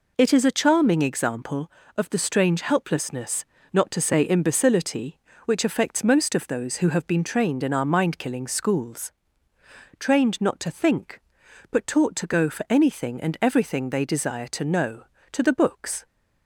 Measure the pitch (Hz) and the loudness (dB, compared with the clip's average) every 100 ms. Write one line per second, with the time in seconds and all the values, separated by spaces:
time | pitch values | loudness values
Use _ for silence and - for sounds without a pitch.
0 | _ - 254 277 262 - 294 320 277 165 | _ 0 4 4 4 2 2 4 4 2
1 | 139 - 123 117 - 139 151 _ _ - | 0 0 -4 -4 -8 -8 -8 _ _ -6
2 | - 202 - 208 185 170 - 277 - 151 | -4 -4 0 2 2 2 0 -2 0 -4
3 | - 127 - - - _ _ 190 - 185 | -4 -8 -6 -8 -8 _ _ 0 0 -2
4 | - 156 147 180 160 - 262 202 - - | 0 2 2 2 2 2 2 2 -2 -8
5 | 127 _ _ - - 220 214 - 220 - | -10 _ _ -10 -4 -2 -2 -2 -2 0
6 | 220 277 - - - 127 123 - 180 170 | 2 2 2 -4 -4 -6 -6 -2 0 0
7 | - 170 170 240 214 131 135 139 139 175 | 0 -2 0 -2 0 -2 -2 0 2 2
8 | 185 160 - 127 127 - - 185 117 113 | 0 -2 -8 -8 -6 -4 -2 -2 -4 -12
9 | - _ _ _ _ _ _ - - _ | -14 _ _ _ _ _ _ -20 -20 _
10 | - 277 247 - 202 - 175 - 330 196 | 2 4 4 2 -2 -2 -8 0 0 0
11 | - - _ _ _ - - 233 - 302 | -4 -20 _ _ _ -20 -4 -4 0 0
12 | 302 - 175 175 156 - - 262 302 - | 0 -2 -2 0 0 -2 0 4 4 0
13 | 123 123 160 156 240 262 - 143 131 135 | -8 -4 -6 0 2 2 0 -4 -2 -4
14 | 139 151 139 120 120 - 143 180 127 113 | -2 -2 -2 -6 -10 -6 -2 0 -2 -6
15 | _ _ _ - 277 269 277 - - - | _ _ _ 0 0 2 0 0 -12 -12
16 | _ _ _ _ | _ _ _ _